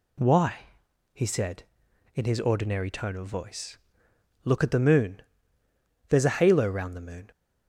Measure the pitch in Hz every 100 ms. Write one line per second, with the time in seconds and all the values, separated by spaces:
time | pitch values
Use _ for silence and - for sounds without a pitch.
0 | _ - 123 170 165 - - _ _ _
1 | _ - 117 - 92 90 _ _ _ _
2 | _ - 117 117 117 107 107 98 95 -
3 | 107 92 95 101 82 - - - _ _
4 | _ _ _ _ 127 131 135 127 131 156
5 | 101 95 _ _ _ _ _ _ _ _
6 | _ 143 135 - 180 175 104 95 90 90
7 | 87 85 98 _ _ _